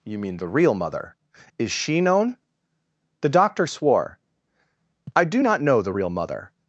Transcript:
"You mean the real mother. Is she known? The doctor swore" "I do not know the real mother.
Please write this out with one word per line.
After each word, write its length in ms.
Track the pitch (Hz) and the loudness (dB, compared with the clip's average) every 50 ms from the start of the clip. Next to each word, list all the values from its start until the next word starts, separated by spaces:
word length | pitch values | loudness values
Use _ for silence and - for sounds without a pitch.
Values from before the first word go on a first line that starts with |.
| _ | _
"You 140 | 107 107 | -10 -8
mean 200 | 104 101 95 90 | -8 -6 -8 -6
the 100 | 87 92 | -8 -8
real 260 | 85 95 143 175 156 110 | -4 0 2 2 2 2
mother. 420 | 92 87 78 78 - - - _ _ _ _ _ - - _ _ - | 0 -4 -6 -6 -8 -10 -10 _ _ _ _ _ -20 -20 _ _ -6
Is 120 | 117 104 | -6 -4
she 300 | - - - - 151 170 | -4 -6 -4 -2 0 2
known? 360 | 180 180 185 196 220 247 240 _ _ _ _ _ _ _ _ _ _ _ _ _ _ _ _ _ | 2 2 2 2 0 -2 -4 _ _ _ _ _ _ _ _ _ _ _ _ _ _ _ _ _
The 80 | - 147 | -2 4
doctor 380 | 139 175 196 208 - - 180 | 4 4 4 4 2 -2 -2
swore" 540 | 147 - - 151 147 120 92 - - - _ _ _ _ _ _ _ _ _ _ _ _ _ _ _ _ _ _ - _ | -2 -2 -2 2 4 4 4 2 -2 -10 _ _ _ _ _ _ _ _ _ _ _ _ _ _ _ _ _ _ -2 _
"I 80 | 165 175 | 0 0
do 180 | 160 185 254 | 2 0 0
not 200 | 277 233 214 143 | 2 2 0 2
know 200 | 143 143 131 113 | 2 2 2 2
the 120 | 90 98 | 2 0
real 200 | 92 101 95 87 | -2 -2 -2 -2
mother. 400 | 87 87 85 78 67 52 - - _ _ _ | -4 -4 -6 -6 -8 -12 -12 -18 _ _ _